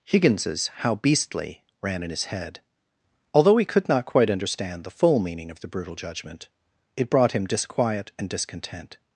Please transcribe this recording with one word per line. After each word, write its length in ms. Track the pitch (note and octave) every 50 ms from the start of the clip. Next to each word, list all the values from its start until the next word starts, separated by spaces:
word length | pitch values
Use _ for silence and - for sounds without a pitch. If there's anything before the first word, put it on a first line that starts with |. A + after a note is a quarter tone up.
| _
Higgins's 640 | - - G3+ F3 D3 G#2+ F2+ - - D#2+ D#2+ - - -
"How 180 | - - A#2+ A#2
beastly!" 680 | G#2+ - C#3 D3+ C#3 - _ - E2+ D#2+ D#2 - _ _ _ _ _
ran 220 | - G2 F#2+ F2+ F2
in 60 | E2+
his 160 | E2 - -
head. 340 | - A2 F#2+ F2 E2 E2 - _ _ _ _ _ _ _ _ _ _ _ _ _ _ -
Although 240 | D3+ D3+ G3 G#3+
he 80 | A#3+ G3+
could 220 | - - G3+ F#3+
not 180 | - D3 B2+ A#2+
quite 240 | - - C3+ A#2 G#2+
understand 540 | G2+ F#2 G2 F#2 - - G2+ F2+ F2 E2+ F2
the 80 | F#2
full 280 | - - - E3+ D3+ A#2
meaning 300 | F#2+ F2 E2+ E2 E2 E2
of 120 | E2 -
the 60 | -
brutal 280 | F2 - F#2+ F2 F2 E2+
judgment, 540 | D#2+ - F2 E2 - - D#2+ D#2+ - - _ _ _ _ _ _ _ _ _ _
it 120 | - B2+ -
brought 220 | - C3+ B2 A#2
him 160 | - A2 G2
disquiet 640 | F#2 A#2 G#2+ - - - - B2 A2+ G#2+ G#2 G2 - _ -
and 100 | G#2 F#2
discontent. 680 | - F2+ - - - E2+ - - - G#2 - - - _ _ _ _